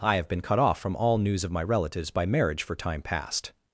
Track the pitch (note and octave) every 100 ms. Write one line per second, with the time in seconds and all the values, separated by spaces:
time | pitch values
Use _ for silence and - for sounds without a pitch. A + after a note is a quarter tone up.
0 | G#2+ G2 E2+ F2+ - G#2 C3+ D#2+ G2+ F2+
1 | A#2 A2+ G2+ G2 F2+ E2+ E2+ A2+ D#2 F2+
2 | D#2 F#2 F2 C#3+ F#2+ D#2 - E2+ F2+ D#2
3 | - E2 C2 - - _ _